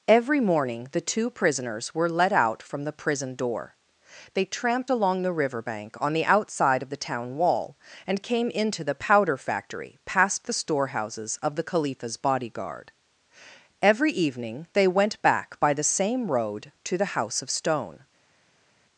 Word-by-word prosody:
Every 240 +7 +6
morning 140 - 0
the 170 - 0
two 225 +6 -1
prisoners 125 - -1
were 170 +2 +1
let 175 +4 +3
out 110 - +3
from 145 -1 -8
the 150 - -5
prison 140 -4 -3
door, 125 -1 -5 0.6
they 190 - +1
tramped 245 +7 -1
along 190 -7 +2
the 185 0 0
river 135 -7 -1
bank 110 -2 -9
on 145 +2 0
the 160 0 +1
outside 180 -9 +3
of 140 - -10
the 140 - -7
town 125 +1 -6
wall, 170 -4 +1 0.3
and 195 +1 -2
came 240 +2 0
into 210 -6 -2
the 145 -2 -2
powder 205 -8 +4
factory - - -7
past 185 0 +3
the 240 - -2
storehouses 115 - -2
of 150 0 -2
the 165 - -1
Khalifa's 135 -10 -3
bodyguard. 130 -5 -4 0.9
Every 220 +11 +6
evening 130 - -3
they 200 -2 +5
went 200 +3 +2
back - - +2
by 150 -1 +4
the 150 +1 -4
same 205 - +1
road 115 +2 -2
to 185 - -1
the 200 +1 -1
House - - -1
of - - -6
Stone. - - -2
160 Hz, 165 wpm, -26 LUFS, 130-200 Hz, 0.9 s, Every